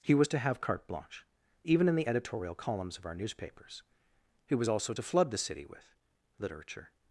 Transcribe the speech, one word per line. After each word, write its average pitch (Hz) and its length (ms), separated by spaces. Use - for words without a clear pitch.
He 147 140
was 147 140
to 151 100
have 127 220
carte - 260
blanche, - 380
even 165 240
in 170 80
the 160 140
editorial 113 460
columns 92 440
of - 80
our 82 80
newspapers. - 680
He - 80
was 117 160
also 110 260
to 117 100
flood 170 280
the 104 80
city 71 260
with - 300
"literature." 80 520